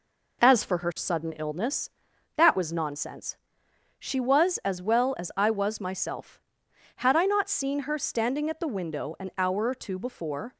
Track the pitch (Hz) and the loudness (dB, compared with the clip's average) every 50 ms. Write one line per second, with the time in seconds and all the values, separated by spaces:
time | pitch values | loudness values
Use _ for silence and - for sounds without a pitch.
0 | _ _ _ _ _ _ _ _ 233 254 262 214 - - 185 170 165 175 - - | _ _ _ _ _ _ _ _ 6 6 6 6 4 -2 -2 0 0 -4 -4 -4
1 | - - 180 160 156 160 - - 156 151 151 165 208 277 - - - - _ _ | -4 -2 -2 -2 -2 -6 -6 -4 -6 -4 -2 -2 -2 -2 -2 -4 -8 -10 _ _
2 | _ _ _ _ _ _ _ - 320 330 - 190 175 147 165 165 160 147 143 - | _ _ _ _ _ _ _ 4 4 4 4 2 -2 -2 -2 -2 -2 -2 -4 -6
3 | - - 135 135 - - - _ _ _ _ _ _ _ _ _ _ _ _ _ | -8 -10 -10 -10 -12 -12 -14 _ _ _ _ _ _ _ _ _ _ _ _ _
4 | - - - 262 247 247 269 294 339 370 339 - - 202 185 175 180 202 226 240 | -10 -4 -2 0 2 4 6 6 6 4 2 -2 -2 -2 -2 -2 0 2 2 4
5 | 254 262 - - 180 165 - 190 202 220 220 196 196 208 220 - 202 180 185 - | 4 2 0 -4 -6 -6 -2 0 2 2 2 2 0 -2 -2 -4 -6 -6 -4 -4
6 | - 156 139 120 - - - _ _ _ _ _ _ _ _ _ _ - _ - | -4 -4 -6 -6 -8 -14 -20 _ _ _ _ _ _ _ _ _ _ -20 _ 0
7 | - 254 - 320 370 392 415 415 - - - - 277 269 285 285 254 277 302 294 | 2 4 4 4 4 4 2 0 0 -2 -4 -2 -2 -2 -2 -2 -2 -2 -4 -4
8 | - - - 233 220 240 269 302 294 311 311 _ 339 302 226 190 175 165 151 143 | -4 -2 0 0 0 0 0 0 -2 -2 -2 _ -2 -2 -2 -2 -2 -2 -2 -2
9 | 123 147 - _ 190 190 _ - 185 185 185 202 220 240 254 _ - - 190 185 | -4 -4 -6 _ -8 -8 _ 0 0 0 2 0 0 -2 -2 _ -6 -6 -6 -4
10 | 196 254 - - - 156 143 139 190 254 _ | -4 -8 -6 -6 -4 -4 -4 -4 -6 -8 _